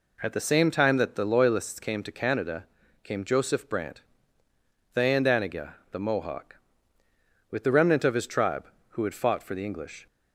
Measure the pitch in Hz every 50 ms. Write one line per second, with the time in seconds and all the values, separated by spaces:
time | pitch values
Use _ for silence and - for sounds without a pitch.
0 | _ _ _ - - 113 - 107 - - 151 156 165 165 - 160 143 135 135 131
1 | 120 - - - 104 104 113 123 127 123 113 98 - - - - - - 107 104
2 | 98 - - - 123 123 139 120 87 82 82 82 - _ _ _ _ _ _ _
3 | _ - 107 98 98 - 127 135 135 - 143 - - _ 107 92 82 67 - -
4 | _ _ _ _ _ _ _ _ _ _ _ _ _ _ _ _ _ _ _ 123
5 | 123 131 135 139 131 131 123 117 101 90 - 82 73 73 - _ _ _ - 95
6 | 101 110 110 98 80 82 71 - - _ - _ _ _ _ _ _ _ _ _
7 | _ _ _ _ _ _ _ _ _ _ - 110 - 135 127 147 165 175 160 131
8 | - 139 117 120 110 - - 135 113 95 76 69 - - _ _ _ _ - -
9 | 110 101 - - - 120 107 - - - 101 92 98 104 95 82 73 71 - -
10 | - _ _ _ _ _